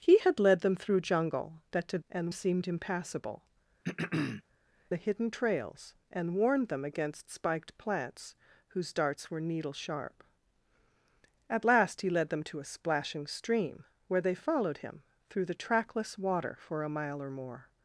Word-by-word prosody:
He 360 +3 +11
had 370 - +4
led 190 -3 +8
them 190 0 +4
through 190 +1 +2
jungle 165 -2 0
that 175 -1 -1
to 185 - -1
and 175 -1 -3
seemed 180 0 0
impassable; 180 0 -4 1.5
the 180 - 0
hidden 215 +5 0
trails 235 +1 -2 0.2
and 175 -2 -3
warned 245 +4 +4
them 140 -2 -3
against 150 +1 -4
spiked 160 -1 -3
plants 205 -3 -4 0.3
whose 180 -5 -4
darts 145 -3 0
were 160 -2 -4
needle 160 -3 -3
sharp. - - -6 1.3
At 225 -1 +1
last 230 -5 +7
he 190 - +1
led 165 -3 +2
them 160 -2 -2
to 160 - -8
a 145 - -8
splashing 150 -1 -2
stream 215 +2 -1 0.2
where 185 -1 +3
they 185 0 +2
followed 185 - 0
him 165 - -12 0.3
through 190 -2 -1
the 175 -1 -5
trackless 225 -1 +1
water 190 -3 -1
for 155 -2 -5
a 150 - -2
mile 150 -1 -4
or 140 - -6
more. 130 -2 -10
175 Hz, 160 wpm, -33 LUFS, 160-200 Hz, 1.5 s, He